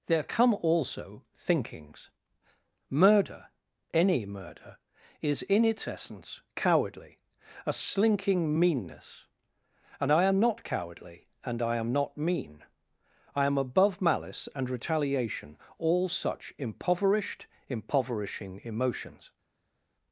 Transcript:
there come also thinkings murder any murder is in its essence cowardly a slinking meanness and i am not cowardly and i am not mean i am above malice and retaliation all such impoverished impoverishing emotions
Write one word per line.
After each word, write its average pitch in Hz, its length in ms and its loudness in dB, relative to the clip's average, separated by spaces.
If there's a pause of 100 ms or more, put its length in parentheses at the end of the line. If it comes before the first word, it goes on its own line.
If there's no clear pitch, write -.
there 160 160 2
come 233 320 4
also 139 680 -2 (100)
thinkings 90 720 -2 (800)
murder 185 580 4 (460)
any 165 320 2
murder 98 540 -12 (420)
is 147 220 -2
in 208 200 2
its 226 240 0
essence - 540 -12 (140)
cowardly 107 640 0 (460)
a 151 80 -2
slinking 185 840 2
meanness 123 680 0 (720)
and 139 100 0
i 165 140 6
am 196 160 4
not 226 240 0
cowardly 87 640 -8 (160)
and 120 180 -2
i 117 140 0
am 113 160 0
not 143 240 0
mean 143 480 -4 (720)
i 143 100 2
am 143 120 2
above 170 440 2
malice 104 540 -2
and 127 140 -4
retaliation 131 880 -4 (200)
all 180 300 0
such - 500 -6
impoverished 190 880 -2 (220)
impoverishing 110 960 -4
emotions 113 680 -4 (800)